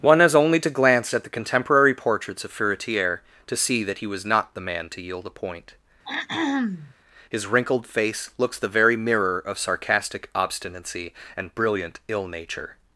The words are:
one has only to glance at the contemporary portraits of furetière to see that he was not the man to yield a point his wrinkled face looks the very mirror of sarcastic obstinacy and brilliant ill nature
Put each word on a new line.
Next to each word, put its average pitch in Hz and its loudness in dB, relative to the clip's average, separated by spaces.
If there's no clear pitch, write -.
one 151 8
has 170 8
only 160 6
to 160 0
glance 131 4
at 117 0
the - -16
contemporary 131 2
portraits 104 -2
of 104 -12
furetière 101 -2
to - -4
see 117 0
that 98 -4
he 110 -8
was 98 -8
not 107 0
the 98 -10
man 85 -6
to 95 -12
yield 90 -10
a 87 -10
point - -10
his 101 -6
wrinkled 120 2
face - -2
looks 123 -2
the 113 -2
very 110 4
mirror 107 0
of 95 -8
sarcastic - -2
obstinacy 90 -6
and 92 -10
brilliant 101 -2
ill 101 -4
nature 82 -12